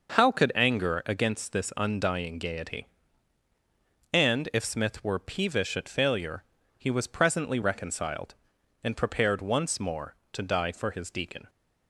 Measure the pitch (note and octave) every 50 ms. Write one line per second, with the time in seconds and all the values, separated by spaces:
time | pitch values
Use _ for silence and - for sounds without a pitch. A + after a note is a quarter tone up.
0 | _ - - - A#3+ C4 - - D3+ A#2+ - A2 A#2+ B2+ B2 G#2 F#2 F2 E2 E2+
1 | - - G#2 F#2+ A#2+ A2+ G#2+ - - - - G2+ F#2 - - - G#2 G#2+ G#2 G2
2 | G2+ F#2 F2+ F2+ F2 E2+ E2+ E2+ F2 E2+ E2 E2 E2 - - - - _ _ _
3 | _ _ _ _ _ _ _ _ _ _ _ _ _ _ _ _ _ _ _ _
4 | _ _ - F3 D#3 B2 A#2 C3 D3+ - - A2+ - - - A2+ G#2+ G#2+ - -
5 | - G#2+ G2 F#2 _ - - - G3 G3 D3 G#2 F#2 - - F#2+ - - - -
6 | C3+ C#3 B2 G2 E2+ D#2+ - - _ _ _ _ _ _ _ _ - C3+ A#2+ B2+
7 | A#2+ - - - E3+ E3 - E3+ D3+ - B2+ B2 G#2 G2 G2 - F2+ F2 - -
8 | E2+ D#2 D2+ - - - - _ _ _ _ _ _ _ _ _ - A#2 A2 -
9 | - G#2+ - - A#2 G#2 G2+ F#2 F#2+ G2 A2+ C#3+ E3+ - - - G2 F2+ E2 D2+
10 | D2 D2+ - _ _ _ - - G2 F#2 G2 F2+ F2 F2 E2+ - - G#2 - F#2
11 | E2+ - - F#2 E2+ - - - - - _ _ _ _ _ _ _